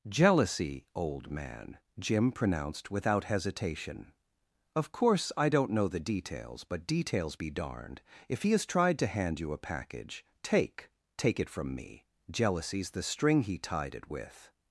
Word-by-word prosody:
"Jealousy, 100 - +5
old 75 -6 -4
man," 75 -3 -9 0.2
Jim 110 +4 +3
pronounced 80 - -1
without 100 0 +1
hesitation. 100 -7 -4 0.6
"Of 155 -1 0
course, 220 -7 +4
I 150 - +5
don't 145 -3 +4
know 105 -2 +3
the 90 -1 -4
details, 80 - -5
but 85 -1 -7
details 100 - 0
be 80 -3 -7
darned. 70 -8 -8 0.3
If - - -3
he 205 - +3
has 215 -3 +4
tried 180 -1 +4
to 145 - +3
hand 95 -7 -2
you 80 -2 -4
a 75 - -9
package, - - -8 0.2
take - - +1 0.3
take - - +2
it - - -1
from 65 -1 -6
me, 65 - -13 0.2
jealousy's 95 -3 0
the - - -5
string 150 0 +4
he 100 -8 -4
tied - - -4
it - - -12
with. - - -11
100 Hz, 160 wpm, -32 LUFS, -, 0.6 s, Jealousy